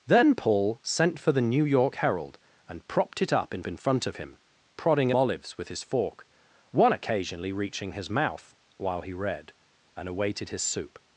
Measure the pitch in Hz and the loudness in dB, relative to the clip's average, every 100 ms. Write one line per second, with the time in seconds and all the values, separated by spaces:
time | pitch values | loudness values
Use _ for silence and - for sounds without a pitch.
0 | - 208 302 262 - 101 101 117 - - | 6 6 6 4 4 4 2 -2 -6 2
1 | 170 - - 135 117 131 151 135 135 - | 2 2 0 2 2 2 4 4 2 0
2 | 147 92 71 - _ _ - 85 - - | -2 -2 -6 -14 _ _ -14 -14 -2 -2
3 | 190 - 190 135 - 98 90 87 139 131 | -2 -4 0 0 -2 -8 -8 -4 0 0
4 | - - 71 65 _ _ _ - 165 143 | -2 -8 -14 -14 _ _ _ -4 0 2
5 | 127 127 127 80 - - 87 90 - 131 | 4 2 2 -2 -8 -12 -10 -10 -4 -2
6 | 90 - - _ _ _ _ 135 240 127 | -2 -6 -20 _ _ _ _ 4 4 4
7 | - 107 90 85 95 98 101 - 98 92 | -2 -2 -2 -6 -6 -4 -6 -6 -8 -8
8 | 87 113 151 - - _ _ - 95 90 | -4 -2 -2 -6 -18 _ _ -6 -4 -4
9 | 85 90 101 78 78 _ _ _ _ - | -6 -6 -6 -6 -10 _ _ _ _ -12
10 | 87 92 104 104 98 98 - - 78 - | -8 -4 -4 -4 -10 -6 -4 -6 -8 -14
11 | _ | _